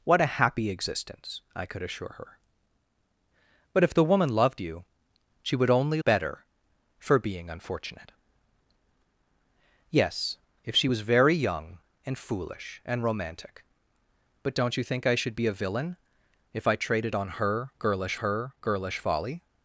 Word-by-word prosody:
what 175 +1 +6
a 150 -6 +2
happy 110 -3 +3
existence 95 -3 -5
I - - -5
could - - -9
assure - - -8
her!" - - -17 1.3
"But 190 - +5
if 175 - +5
the 165 - +7
woman 180 -1 +5
loved 125 +3 +3
you, 85 -1 -9 0.6
she - - 0
would 125 -2 +3
only 145 +6 +4
better 105 -7 +2 0.5
for - - +4
being 90 -5 -6
unfortunate." 80 +1 -10 1.8
"Yes, - - +2 0.3
if - - -7
she 135 - +6
was 120 -4 +1
very 125 +8 +6
young 90 - -3 0.3
and - - -4
foolish - - -8
and 120 -1 -3
romantic. 90 -7 -4 0.8
But 140 - -3
don't 120 -2 +1
you 125 - -1
think 125 +1 -4
I 120 -1 +5
should 120 -2 -1
be 115 - -1
a 110 - +1
villain 120 - -4 0.6
if - - -7
I - - +5
traded 115 -1 -1
on 100 +3 -3
her 110 +5 -1
girlish 95 -4 -1
her 110 +5 -2
girlish 95 -4 -2
folly? 160 +7 -3
115 Hz, 150 wpm, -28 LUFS, 100-130 Hz, 1.8 s, the